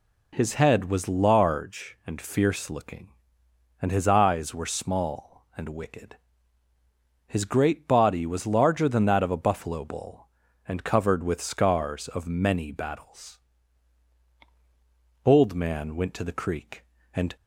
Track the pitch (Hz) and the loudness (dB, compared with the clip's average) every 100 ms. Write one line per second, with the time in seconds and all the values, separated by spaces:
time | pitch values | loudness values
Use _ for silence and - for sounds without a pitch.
0 | _ _ _ - 117 - 147 110 90 95 | _ _ _ -2 -2 4 4 4 2 -4
1 | - 92 101 110 90 73 82 - - - | -2 2 4 6 4 0 -8 -16 -18 -16
2 | - 85 - - 101 92 - 78 - - | -12 -12 -6 0 0 0 -8 -10 -12 -18
3 | - _ _ _ _ _ _ _ 90 98 | -18 _ _ _ _ _ _ _ -2 0
4 | 95 101 98 82 78 82 80 - - 95 | 4 4 4 2 -6 -8 -6 -6 -4 -2
5 | 85 73 - _ _ - 78 78 80 - | -2 -6 -16 _ _ -12 -10 -10 -12 -16
6 | - - _ _ _ _ _ _ _ _ | -20 -20 _ _ _ _ _ _ _ _
7 | _ _ _ 104 101 127 147 - - 123 | _ _ _ -4 0 2 2 0 2 4
8 | 110 90 82 87 107 110 143 156 151 120 | 4 2 -4 -4 0 2 2 2 0 2
9 | 101 98 90 87 104 98 85 82 76 82 | 4 2 2 0 0 -2 -6 -8 -8 -12
10 | - - _ _ _ _ - 92 - 113 | -12 -18 _ _ _ _ -10 -8 0 2
11 | 101 90 87 85 - - 98 85 73 73 | 2 0 0 -4 -6 0 2 2 -2 -8
12 | - 90 82 85 98 90 76 71 78 76 | -10 -10 -6 -2 0 0 -4 -8 -8 -10
13 | - - - - _ _ _ _ _ _ | -16 -20 -20 -20 _ _ _ _ _ _
14 | _ _ _ _ _ _ _ _ _ _ | _ _ _ _ _ _ _ _ _ _
15 | _ _ 127 147 120 87 85 78 76 80 | _ _ 4 6 6 0 -4 -4 -6 -4
16 | 90 - 87 - - 78 _ - _ _ | -6 -4 -8 -6 -6 -6 _ -20 _ _
17 | _ - 90 - | _ -4 -4 -6